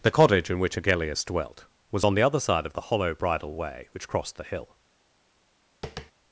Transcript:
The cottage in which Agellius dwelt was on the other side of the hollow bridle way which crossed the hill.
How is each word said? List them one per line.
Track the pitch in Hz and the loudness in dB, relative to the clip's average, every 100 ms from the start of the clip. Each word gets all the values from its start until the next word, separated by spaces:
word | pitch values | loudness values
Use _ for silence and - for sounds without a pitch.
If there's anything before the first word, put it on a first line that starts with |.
The | - | 2
cottage | - 156 98 - | 6 6 6 2
in | 90 | -2
which | 92 - | 0 0
Agellius | 95 90 78 73 | 0 0 0 -6
dwelt | - 87 64 - - _ _ | -4 -4 -4 -12 -20 _ _
was | 101 | 0
on | 104 | 2
the | 98 | 4
other | 127 143 | 2 2
side | - 82 78 | 0 0 -2
of | |
the | - - | -10 -4
hollow | 110 90 | -2 0
bridle | 78 90 80 76 | -2 -2 -2 -6
way | 80 80 64 - | -8 -8 -10 -16
which | - - | -16 -6
crossed | 90 - - | -6 -6 -14
the | |
hill. | - 90 - _ _ _ _ _ _ _ _ _ _ _ - - - _ _ | -10 -10 -10 _ _ _ _ _ _ _ _ _ _ _ -14 -14 -18 _ _